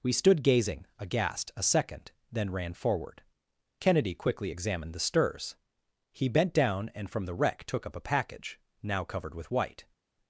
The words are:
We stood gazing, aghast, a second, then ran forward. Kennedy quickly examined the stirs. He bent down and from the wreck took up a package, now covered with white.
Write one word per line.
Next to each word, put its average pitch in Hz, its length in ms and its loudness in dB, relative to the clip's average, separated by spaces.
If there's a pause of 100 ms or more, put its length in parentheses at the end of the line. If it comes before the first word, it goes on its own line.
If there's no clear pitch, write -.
We 127 80 2
stood 175 300 6
gazing, 110 460 2 (100)
aghast, 101 580 -2
a - 60 -6
second, - 500 0 (200)
then 107 180 -2
ran 90 240 -4
forward. 92 480 -2 (580)
Kennedy 143 360 4
quickly 107 360 -2
examined 87 440 -4
the 80 60 -8
stirs. - 580 -2 (540)
He 135 180 -2
bent 156 240 2
down 110 420 2
and 104 140 -8
from 101 160 -4
the 87 100 -6
wreck 117 300 -2
took - 200 -6
up - 100 -10
a - 160 -8
package, - 500 -6 (200)
now 98 240 -2
covered 87 300 -6
with 82 160 -10
white. - 360 -2 (440)